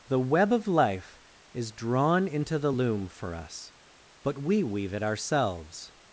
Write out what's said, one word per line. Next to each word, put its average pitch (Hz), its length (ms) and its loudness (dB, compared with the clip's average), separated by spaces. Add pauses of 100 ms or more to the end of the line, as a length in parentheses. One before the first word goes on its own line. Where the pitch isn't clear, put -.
The 131 120 2
web 156 320 4
of 233 160 2
life 123 520 0 (340)
is 117 180 -6
drawn 143 560 2
into 151 320 -2
the 143 120 0
loom 117 400 0
for 87 260 -8
us, - 380 -14 (500)
but 143 160 -2
we 185 240 0
weave 101 320 -2
it 104 80 -2
ourselves. 107 920 -2 (200)